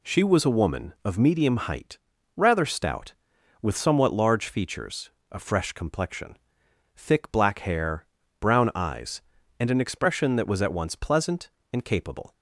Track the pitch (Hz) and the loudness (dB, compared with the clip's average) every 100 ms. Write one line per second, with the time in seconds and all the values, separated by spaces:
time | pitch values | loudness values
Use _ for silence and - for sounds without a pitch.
0 | - 170 196 175 143 113 101 64 58 - | 0 2 6 4 4 4 2 0 -10 -6
1 | 104 92 135 165 143 117 - 73 - - | -4 4 4 4 0 0 -2 -6 -8 -20
2 | _ _ _ - 214 220 147 - 85 57 | _ _ _ 2 2 4 0 -2 -4 -4
3 | - _ _ _ _ _ 110 - 165 147 | -10 _ _ _ _ _ -2 0 2 4
4 | 131 104 110 110 - - 95 - 52 - | 2 2 2 2 0 -4 -4 -6 -10 -12
5 | - _ _ 101 - 101 - - 82 - | -14 _ _ -16 -2 -2 -2 -8 -8 -6
6 | 90 - - - _ _ _ _ _ _ | -6 -8 -14 -18 _ _ _ _ _ _
7 | - 156 - 110 101 98 98 82 80 78 | 0 0 2 2 2 0 -4 -2 -2 -4
8 | _ _ _ _ 107 120 120 - 85 60 | _ _ _ _ 2 4 2 0 -6 -6
9 | - - _ _ _ _ 120 127 127 - | -12 -14 _ _ _ _ -2 0 -2 0
10 | 185 - 139 120 104 95 98 87 82 - | -2 0 0 0 0 0 0 -2 -6 -6
11 | - 151 156 175 - _ _ 123 - 98 | 0 0 0 -6 -8 _ _ -8 -2 -4
12 | 82 67 - _ | -4 -12 -14 _